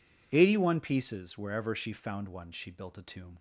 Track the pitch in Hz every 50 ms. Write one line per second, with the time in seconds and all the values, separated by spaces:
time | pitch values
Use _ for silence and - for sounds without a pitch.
0 | _ _ _ _ _ _ - 147 180 196 214 208 185 170 170 160 - - 139 131
1 | 123 - 113 95 92 85 - - 101 101 104 113 107 113 107 - - 113 104 -
2 | - 113 101 101 101 95 90 92 87 85 85 - - - 87 90 98 90 - 104
3 | 90 - - 95 87 90 85 87